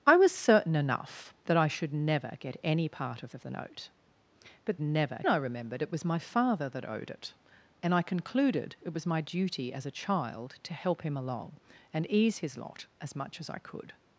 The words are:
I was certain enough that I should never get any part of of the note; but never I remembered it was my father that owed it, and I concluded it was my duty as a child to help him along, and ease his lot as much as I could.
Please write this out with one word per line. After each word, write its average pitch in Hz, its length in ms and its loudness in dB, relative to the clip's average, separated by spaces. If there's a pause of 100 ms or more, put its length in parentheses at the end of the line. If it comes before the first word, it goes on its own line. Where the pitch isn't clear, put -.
I 311 120 10
was 370 160 8
certain 208 420 6
enough - 600 -2 (100)
that 170 120 4
I 156 100 6
should 147 260 -4
never 151 460 0
get 135 240 -8
any 160 260 2
part - 320 -6
of - 120 -14
of 131 120 -16
the 123 80 -10
note; - 400 -10 (720)
but 208 160 -2
never 151 460 0
I 220 100 4
remembered 123 440 -4
it 151 100 -2
was 170 140 -4
my 165 140 0
father 220 500 0
that 123 180 -8
owed 110 220 -6
it, - 240 -14 (500)
and 175 120 4
I 175 80 4
concluded 226 800 0
it 170 100 -6
was 160 140 -4
my 160 160 0
duty 165 500 -4
as 135 140 -8
a 139 100 -8
child 127 680 -2
to 170 100 -8
help 175 260 0
him 147 160 -4
along, 127 400 -6 (380)
and 156 160 0
ease 214 300 4
his 131 180 -6
lot - 300 -12 (120)
as - 140 -10
much 139 260 -8
as - 80 -10
I - 80 -8
could. - 380 -14 (240)